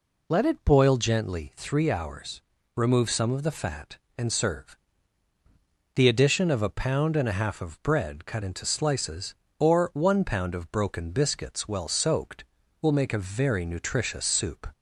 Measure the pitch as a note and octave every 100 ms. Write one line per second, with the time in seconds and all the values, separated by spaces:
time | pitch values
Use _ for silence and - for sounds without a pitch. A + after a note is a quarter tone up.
0 | _ _ _ E3+ D4 - - C#3 C3+ C3
1 | A2 A2+ G#2 F2 D#2 - - C#3+ D#3 F#2+
2 | D#2 C#2 - - _ _ _ - A#2+ B2
3 | A#2 - A#2 C3+ D3+ - F#2 D#2 - -
4 | _ - A#2+ - G#2+ D2 - - _ _
5 | _ _ _ _ _ _ _ _ _ -
6 | B2+ A#2 C#3+ - F3+ B2+ G#2 - C3 C3+
7 | D#3 D#3 A#2+ G2 A2 - F2 - - D3+
8 | E2+ D2+ - A2+ G2 F2 - - D3+ C3+
9 | - D#2+ - - _ _ D#3 E3+ F3 C#3+
10 | F3 G3+ F#3 G2+ F#2 F2+ E2 G#2+ G2+ -
11 | E2+ G2 D3 - - - - G2 D#2 -
12 | D#3+ B2 - - - _ _ _ D#3 C#3+
13 | C3+ G#2+ F#2+ G#2 C#3 G2+ E2+ E2+ - B2+
14 | - - - - F#2 - - -